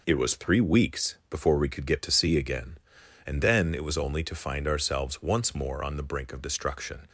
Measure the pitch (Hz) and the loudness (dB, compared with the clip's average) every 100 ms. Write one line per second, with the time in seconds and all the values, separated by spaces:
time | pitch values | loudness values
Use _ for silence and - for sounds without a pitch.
0 | - 76 64 - - 104 104 80 80 - | 2 2 2 0 4 4 6 6 4 0
1 | - - _ - 82 73 73 - 69 76 | -6 -8 _ 0 2 4 2 -2 -2 -2
2 | - - 82 80 67 64 62 - _ - | 2 2 4 2 0 -6 -8 -16 _ -20
3 | - - - 71 107 113 85 73 76 73 | -20 -16 -4 2 4 4 2 -2 -2 -2
4 | 71 76 - 82 - 71 73 73 - 67 | -2 -2 -4 -6 -6 -4 -2 0 0 -2
5 | 69 - 78 113 117 - 67 69 71 73 | -4 -4 0 0 0 -2 -4 -4 -6 -6
6 | 69 71 64 71 71 - 69 67 - 69 | -4 -6 -6 -8 -6 -4 -4 -6 -12 -12
7 | - | -14